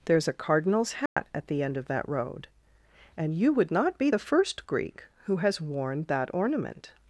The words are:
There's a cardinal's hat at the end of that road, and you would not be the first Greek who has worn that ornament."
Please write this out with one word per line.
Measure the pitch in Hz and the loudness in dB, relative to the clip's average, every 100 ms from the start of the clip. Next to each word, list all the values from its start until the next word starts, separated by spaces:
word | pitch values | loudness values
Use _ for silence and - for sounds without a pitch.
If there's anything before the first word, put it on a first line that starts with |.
There's | - 165 - | 4 2 2
a | |
cardinal's | - - 156 175 214 233 | -4 2 2 4 0 0
hat | - 277 - - | -4 -2 -2 -2
at | 160 - | -10 -4
the | 143 | -2
end | 139 135 | -2 -4
of | |
that | 131 131 - | -2 -4 -2
road, | 143 123 - - _ _ _ _ - - - | -4 -4 -8 -16 _ _ _ _ -20 -18 -4
and | 156 160 | -2 2
you | 254 | 4
would | 269 165 | 4 4
not | 170 320 - | 4 2 2
be | 277 | 0
the | 214 | 0
first | - 320 403 - - | 2 2 2 -4 -2
Greek | 131 - - - _ | -2 -2 -10 -20 _
who | - 190 | -2 0
has | 202 196 | 0 0
worn | 151 139 131 135 | -4 -4 -2 -4
that | 160 135 131 | -2 -2 0
ornament." | 180 214 294 139 - - _ | 0 0 0 -4 -10 -18 _